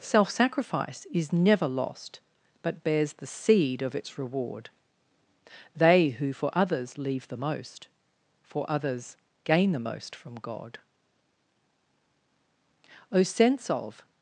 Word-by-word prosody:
Self 215 -6 +4
sacrifice 260 +8 -1
is 160 -3 -2
never 180 0 +5
lost, 130 -1 -6 0.4
But 165 -1 -5
bears 155 -2 +1
the 135 - -14
seed 140 - +2
of 130 - -4
its - - -8
reward; 130 -2 -7 1.0
They 165 0 +7
who 135 +2 -4
for 145 +1 -3
others 165 -10 0
leave 135 -2 -5
the 125 - -10
most, 135 -1 -7 0.5
For 145 -1 -6
others 140 -5 -4 0.3
gain 180 +5 +4
the 145 - -2
most 115 -1 -8
from 120 - -17
God. 115 0 -11 2.3
O 185 -1 +5
sense 235 +7 +3
of - - -6
150 Hz, 120 wpm, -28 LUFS, 130-180 Hz, 2.3 s, They